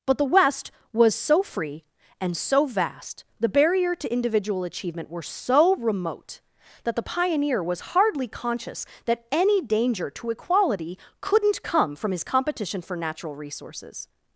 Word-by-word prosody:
But 265 Hz, 0 st, +3 dB
the 290 Hz, -, +2 dB
West 275 Hz, -3 st, +4 dB, 0.2 s
was 225 Hz, -1 st, +6 dB
so 300 Hz, +10 st, +3 dB
free 155 Hz, -, -7 dB, 0.3 s
and 180 Hz, -2 st, -2 dB
so 275 Hz, -, +3 dB
vast, 195 Hz, -, -4 dB, 0.2 s
the 230 Hz, +1 st, +1 dB
barrier 355 Hz, +5 st, +3 dB
to 280 Hz, -, -5 dB
individual 215 Hz, -6 st, 0 dB
achievement 170 Hz, -2 st, -7 dB
were 170 Hz, +1 st, -7 dB
so 300 Hz, -, +3 dB
remote, 200 Hz, -, -4 dB, 0.4 s
that 235 Hz, -, -2 dB
the 235 Hz, -, -2 dB
pioneer 295 Hz, -, 0 dB
was 175 Hz, 0 st, -3 dB
hardly 365 Hz, -, +2 dB
conscious 235 Hz, +1 st, -5 dB, 0.2 s
that 235 Hz, 0 st, -1 dB
any 380 Hz, +6 st, +4 dB
danger 220 Hz, -, 0 dB
to 230 Hz, +9 st, -6 dB
equality 230 Hz, -, 0 dB, 0.2 s
couldn't 415 Hz, 0 st, +2 dB
come 160 Hz, -, +1 dB
from 200 Hz, +6 st, -3 dB
his 180 Hz, -2 st, -3 dB
competition 260 Hz, -, -1 dB
for 180 Hz, +1 st, -7 dB
natural 160 Hz, -2 st, -6 dB
resources. 145 Hz, 0 st, -10 dB
235 Hz, 150 wpm, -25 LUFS, 180-300 Hz, 0.4 s, was